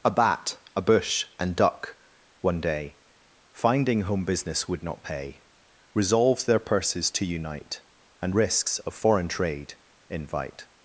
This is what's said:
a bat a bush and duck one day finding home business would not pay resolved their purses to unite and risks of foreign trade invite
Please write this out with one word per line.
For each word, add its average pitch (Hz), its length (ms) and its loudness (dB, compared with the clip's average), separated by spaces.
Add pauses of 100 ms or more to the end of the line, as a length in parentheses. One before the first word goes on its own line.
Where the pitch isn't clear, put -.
a 123 60 4
bat 107 480 0 (180)
a 98 60 0
bush - 460 2 (120)
and 90 160 -2
duck - 400 0 (440)
one 87 200 0
day 76 380 -4 (540)
finding 123 500 2
home 95 240 -2
business 87 420 -4
would 85 140 -4
not 82 220 -8
pay 71 420 -10 (480)
resolved 113 540 4
their 113 140 4
purses 90 500 0
to - 160 -2
unite 80 560 -6 (400)
and 92 140 -2
risks - 460 0
of - 140 -8
foreign 95 360 2
trade 76 460 -4 (340)
invite 73 580 -8 (160)